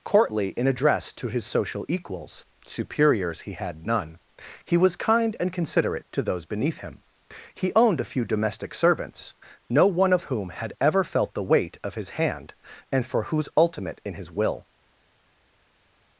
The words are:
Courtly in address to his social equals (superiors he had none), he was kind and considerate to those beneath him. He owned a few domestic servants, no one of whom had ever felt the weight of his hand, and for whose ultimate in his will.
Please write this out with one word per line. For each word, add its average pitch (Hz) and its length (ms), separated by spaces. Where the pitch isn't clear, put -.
Courtly 107 540
in 123 80
address 127 480
to - 140
his 113 180
social 104 420
equals - 580
(superiors 110 760
he 101 120
had 87 320
none), 87 320
he 170 100
was 180 200
kind 226 440
and 180 140
considerate 127 600
to 135 100
those 92 220
beneath 113 320
him. - 260
He - 220
owned 214 240
a 117 80
few 123 160
domestic 104 500
servants, - 640
no 143 180
one 185 260
of - 180
whom 98 200
had - 280
ever 160 240
felt 113 300
the 107 100
weight 101 400
of 98 120
his 104 160
hand, 85 420
and 131 120
for 113 180
whose 151 340
ultimate 151 480
in 92 100
his 90 160
will. 87 380